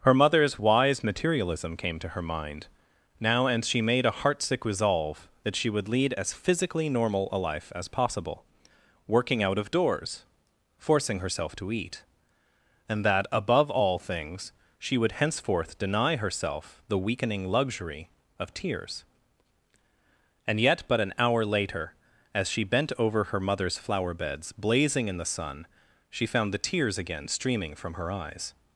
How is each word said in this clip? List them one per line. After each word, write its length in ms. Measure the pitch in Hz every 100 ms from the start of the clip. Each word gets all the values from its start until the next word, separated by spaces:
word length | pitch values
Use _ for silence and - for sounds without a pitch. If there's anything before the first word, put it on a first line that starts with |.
Her 120 | 135
mother's 420 | 131 147 160 147 -
wise 460 | 107 110 139 135
materialism 720 | 113 98 165 156 90 80 85 82
came 220 | 90 80
to 100 | 80
her 140 | -
mind 440 | 82 80 76 73 - _ _ _ _ _
now 260 | 110 120
and 180 | 131 117
she 200 | - 123
made 220 | 113 123
a 120 | 123 -
heartsick 480 | 143 143 - 127
resolve 640 | 113 98 107 87 76 76 - _
that 120 | 110
she 140 | - 117
would 180 | 104 101
lead 240 | 123 135
as 200 | 95 92
physically 560 | - - 175 175 160 156
normal 400 | 123 113 98 95
a 60 | 98
life 340 | 85 76 -
as 120 | 90 87
possible, 580 | - 120 - 82 - _ _ _ _ _ _ -
working 360 | 113 120 120
out 160 | 98 98
of 100 | 104
doors, 540 | 175 160 92 - - _ _ _ _ _ _
forcing 400 | - 151 - 98
herself 360 | 95 - 80
to 160 | - 95
eat, 300 | 113 - - _ _ _ _ _ _ _ _ -
and 160 | 107
that, 220 | 104 95 101
above 380 | 113 101 127 147
all 300 | 107 98 90
things, 540 | - 85 76 90 - _ _ _
she 180 | - 127
would 140 | 113
henceforth 680 | - 151 - - 90 80 -
deny 380 | 98 104 135
herself 680 | 147 104 - 85 73 - - -
the 100 | 101
weakening 480 | 95 123 120 101
luxury 640 | 95 110 139 - 85 73 82 _ _ _
of 160 | 92
tears. 500 | - 185 113 - - _ _ _ _ _ _ _ _ _ _ _ _ _ _ -
And 120 | 107
yet 220 | 123 170 -
but 120 | 117
an 140 | 98 -
hour 260 | 120 117
later, 480 | 107 104 101 87 78 _ _ _ _
as 160 | 104 95
she 140 | -
bent 280 | 104 123 151 -
over 280 | 113 107
her 140 | 101 101
mother's 380 | 95 98 92 -
flower 380 | - 101 90
beds 360 | 85 78 73 -
blazing 560 | - 104 123 147 139 110
in 100 | 90
the 80 |
sun, 420 | 85 - 78 69 82 _ _ _ _
she 160 | -
found 300 | 117 123 104
the 80 | 101
tears 340 | - 180 123 98
again 300 | 90 78 71
streaming 480 | - 131 120 80
from 180 | 73 -
her 180 | 85 85
eyes. 440 | 98 76 - - _ _